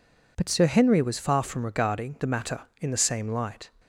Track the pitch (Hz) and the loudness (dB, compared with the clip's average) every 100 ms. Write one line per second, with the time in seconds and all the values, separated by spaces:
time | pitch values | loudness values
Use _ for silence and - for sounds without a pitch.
0 | _ _ _ - - - 170 190 247 196 | _ _ _ -6 -2 2 4 6 6 4
1 | 123 113 - 139 127 131 117 107 110 104 | 2 -4 0 0 0 -6 -4 -2 -2 -2
2 | 120 147 131 120 - 120 - _ 143 123 | -8 -6 -4 -2 -4 -10 -12 _ -6 -2
3 | - 117 107 117 110 - - _ | -2 -2 -4 -4 -4 -8 -20 _